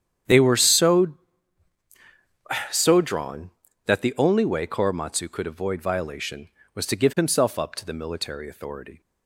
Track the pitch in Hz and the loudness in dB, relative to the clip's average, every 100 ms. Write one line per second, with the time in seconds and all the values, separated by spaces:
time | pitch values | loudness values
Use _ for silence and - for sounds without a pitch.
0 | _ _ - 127 127 120 - - 170 175 | _ _ 4 6 6 4 4 4 4 4
1 | 180 143 _ _ _ _ _ _ _ _ | 2 -4 _ _ _ _ _ _ _ _
2 | - _ _ _ - - - - - 175 | -20 _ _ _ -10 -8 -4 0 4 4
3 | 165 82 69 71 87 _ _ _ - 101 | 4 -4 -6 -10 -16 _ _ _ 0 2
4 | 123 - 151 214 202 82 80 - 98 90 | 0 0 2 2 0 -2 -4 -2 -2 -2
5 | 76 - 87 - 85 80 95 92 92 92 | -6 -6 -6 -8 -8 -6 -6 -4 -2 -4
6 | 80 71 - 71 71 _ _ - - 98 | -4 -8 -10 -10 -18 _ _ -10 -6 2
7 | 131 - 165 - 123 - 78 - - 80 | 2 2 0 2 0 0 -6 -8 -10 -8
8 | 80 85 - 71 73 - 71 71 - 71 | -8 -8 -8 -10 -12 -12 -12 -12 -14 -20
9 | _ _ | _ _